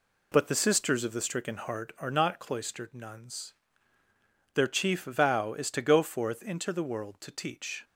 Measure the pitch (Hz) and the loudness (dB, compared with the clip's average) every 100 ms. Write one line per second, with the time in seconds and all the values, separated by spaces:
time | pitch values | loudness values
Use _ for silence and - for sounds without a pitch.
0 | _ _ _ 147 - 135 214 196 - 127 | _ _ _ 4 4 2 4 4 2 0
1 | 117 113 - 127 117 110 - 110 113 - | 0 -4 -2 -4 -4 -8 -6 -6 -6 -8
2 | 135 143 165 - - 123 - - 117 123 | -2 2 2 0 -6 -4 -4 -8 -12 -12
3 | 110 110 120 - - _ _ _ _ _ | -14 -14 -12 -12 -12 _ _ _ _ _
4 | _ _ _ _ _ - 131 - 190 180 | _ _ _ _ _ 0 2 2 0 0
5 | 139 127 139 120 107 143 135 - 123 151 | -2 4 4 4 0 -4 -4 -2 6 6
6 | 156 - 113 117 - 175 - 175 151 110 | 6 -2 -2 -4 -6 -4 -4 -4 -2 -4
7 | 104 104 - - 131 117 - - - | -6 -10 -14 -8 -10 -8 -10 -10 -12